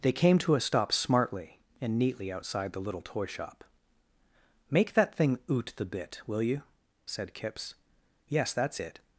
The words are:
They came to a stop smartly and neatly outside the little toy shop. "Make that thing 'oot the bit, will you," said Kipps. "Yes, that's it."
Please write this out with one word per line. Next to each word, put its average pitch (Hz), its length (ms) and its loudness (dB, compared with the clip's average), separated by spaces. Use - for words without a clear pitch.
They 131 100 4
came 175 280 6
to 160 160 4
a 123 60 0
stop 113 300 2
smartly 120 680 0
and 113 180 -2
neatly 117 340 0
outside 95 420 -6
the 95 60 -6
little 95 220 -6
toy - 240 -6
shop. - 380 -10
"Make 180 240 2
that - 200 4
thing 135 260 2
'oot 123 260 0
the 104 100 -4
bit, 90 400 -10
will 107 160 -2
you," 123 220 -2
said - 280 -8
Kipps. - 420 -10
"Yes, 147 260 -2
that's 127 280 -2
it." 82 200 -10